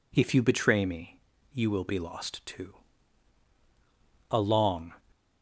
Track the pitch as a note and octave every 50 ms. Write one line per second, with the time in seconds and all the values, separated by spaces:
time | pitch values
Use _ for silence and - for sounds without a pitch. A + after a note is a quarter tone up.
0 | _ _ - D3 B2+ - - C3 A#2 B2+ A#2+ - - - A2 G#2 G2 F#2 E2+ E2
1 | E2+ - _ _ _ _ _ _ _ _ - B2+ A2+ G#2+ G#2 F#2+ F2 F2+ G2+ F#2
2 | E2+ E2 - - - - - - _ - - - F#2 F#2+ - - _ _ _ _
3 | _ _ _ _ _ _ _ _ _ _ _ _ _ _ _ _ _ _ _ _
4 | _ _ _ _ _ _ - A2+ G#2 G2+ A2 A2 G#2+ G2+ F2+ E2 E2 E2+ - -
5 | _ _ _ _ _ _ _ _